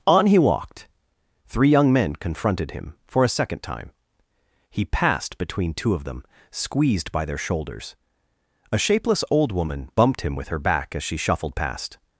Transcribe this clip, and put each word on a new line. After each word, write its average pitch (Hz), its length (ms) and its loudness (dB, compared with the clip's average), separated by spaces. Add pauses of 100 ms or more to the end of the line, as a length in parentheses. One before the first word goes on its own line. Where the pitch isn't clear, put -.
On 190 180 6
he 202 140 6
walked. 95 480 0 (600)
Three 131 220 4
young 143 240 6
men 92 220 2
confronted 85 560 -2
him - 240 -12 (100)
for - 180 2
a 120 60 4
second - 320 -4
time. - 300 -12 (800)
He 104 160 -2
passed - 520 -2
between 87 360 -4
two 110 200 -2
of 73 120 -4
them, 64 180 -10 (260)
squeezed 131 640 -2
by 80 140 -2
their 73 120 -6
shoulders. 69 580 -6 (760)
A - 60 0
shapeless 214 520 0
old 151 220 2
woman 76 460 -4
bumped 123 240 4
him 71 160 -2
with 69 140 -6
her 80 100 -4
back 76 380 -2
as 73 80 -4
she - 120 -6
shuffled 78 380 -2
past. - 440 -6 (220)